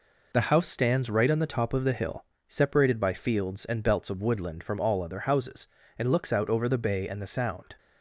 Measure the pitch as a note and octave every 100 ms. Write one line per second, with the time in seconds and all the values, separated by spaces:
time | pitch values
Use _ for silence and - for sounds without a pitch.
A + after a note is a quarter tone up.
0 | _ _ _ B2 - D#3 F3 - A#2+ C3
1 | A#2+ G#2+ B2+ D#3 D#3 - A#2 C3+ C3 A#2+
2 | F#2 - _ _ _ - C#3+ D3 C3+ A2+
3 | G2 F2+ - G#2+ F#2+ G2+ - A2+ A2 G2+
4 | - F#2+ A2 A2 F2 D#2+ - G#2 A2 G2
5 | E2+ F#2+ C3 C#3 B2+ - - _ _ -
6 | B2 E3+ - G#2+ G#2+ A2+ A#2+ C3 A2+ G2
7 | F#2+ G2+ G2 - A#2+ F2 - - _ _